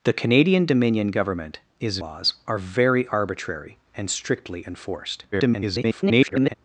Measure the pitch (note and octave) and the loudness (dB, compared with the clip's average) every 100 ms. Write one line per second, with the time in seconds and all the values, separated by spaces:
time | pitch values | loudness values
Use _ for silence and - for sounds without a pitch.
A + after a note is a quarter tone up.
0 | - - A#2+ B2+ E3 F#3 E3 B2+ A#2 A2 | 0 0 4 6 6 4 4 2 2 2
1 | G#2 G2+ G2 F2 D#2 - _ _ A2+ F#2+ | 0 0 -2 -4 -8 -16 _ _ -6 -6
2 | D#2+ D#2 F2+ - - G#2+ F#2 G#2+ B2+ B2+ | -10 -6 -6 -6 -6 -6 -4 2 2 2
3 | B2 G#2 G2 F#2+ - D#2 D#2+ - _ - | 0 -2 -2 -4 -8 -10 -12 -20 _ -10
4 | G2+ - - B2+ - F2 F2+ F2 - E2+ | -6 -6 -4 -4 -4 -12 -10 -12 -8 -8
5 | - - - G2 B2 A2 G#2 F#2 A2+ - | -8 -12 -4 2 2 2 0 0 -2 0
6 | G3 A#2+ C#3 C3 C3+ - | 2 4 4 2 0 0